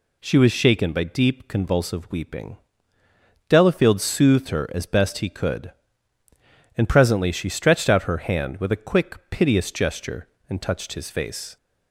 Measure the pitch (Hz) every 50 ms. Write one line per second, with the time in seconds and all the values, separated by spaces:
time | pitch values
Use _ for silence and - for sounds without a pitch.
0 | _ _ _ _ - - - 139 127 120 - - - 131 113 - 98 85 78 85
1 | 85 85 _ - 127 127 127 _ - _ - 101 92 80 92 87 85 - - 87
2 | 85 - - 85 78 _ - 65 52 - - _ _ _ _ _ _ _ _ _
3 | _ _ _ _ _ _ _ _ _ _ 156 160 185 185 160 - 131 113 104 95
4 | - - - - 143 135 135 131 131 - - 78 71 - - 90 90 _ - 101
5 | 98 - - - 113 92 _ - - 82 65 55 - - _ _ _ _ _ _
6 | _ _ _ _ _ _ _ _ _ _ _ _ _ _ _ - 113 - - -
7 | 131 117 113 98 90 90 85 - - 92 - - - 156 160 - - - 107 95
8 | - - 87 80 - - 95 80 71 65 67 98 95 95 110 - _ - - 185
9 | 175 - - - _ _ - - - 147 110 95 - - _ - 98 80 - -
10 | - - 60 - - _ _ _ _ _ 98 92 - - 90 - - - - 82
11 | - - - - 71 57 - - - - - _ _ _ _ _ _ _